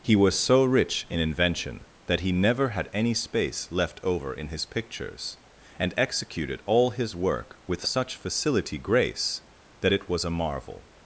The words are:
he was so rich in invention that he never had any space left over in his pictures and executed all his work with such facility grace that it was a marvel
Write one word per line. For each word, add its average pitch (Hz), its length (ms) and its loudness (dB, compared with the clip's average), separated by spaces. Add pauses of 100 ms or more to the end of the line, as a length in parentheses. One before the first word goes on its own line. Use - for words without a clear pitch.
he 110 140 6
was 98 220 6
so 131 260 6
rich 127 460 2
in 85 100 -2
invention 80 680 0 (220)
that 87 140 2
he 92 100 0
never 117 380 2
had 95 220 -4
any 113 220 0
space 98 580 -2
left 87 320 -2
over 78 300 -2
in 76 140 -8
his 78 180 -6
pictures - 720 -8 (420)
and 90 180 -2
executed 73 680 -4
all 120 260 4
his 107 240 -6
work 87 520 -2
with 90 180 -2
such - 300 -4
facility 92 640 -2
grace 90 600 0 (400)
that 95 120 4
it 98 180 0
was 87 140 0
a 85 80 -2
marvel 73 560 -4 (180)